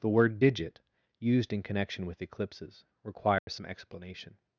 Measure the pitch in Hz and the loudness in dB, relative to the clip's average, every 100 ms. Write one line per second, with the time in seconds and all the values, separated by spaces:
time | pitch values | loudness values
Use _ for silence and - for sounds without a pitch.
0 | 110 110 117 107 135 107 82 _ _ _ | 4 4 4 6 2 2 -8 _ _ _
1 | _ _ 117 123 113 104 - 104 98 - | _ _ 2 2 2 -6 -2 -2 -2 -6
2 | 90 85 90 - 101 - - - _ _ | -8 -8 -12 -6 -8 -8 -18 -18 _ _
3 | 107 - 104 98 - - 85 92 - - | -16 -2 2 2 0 -14 -12 -14 -14 -16
4 | 90 92 - 101 _ | -14 -14 -16 _ _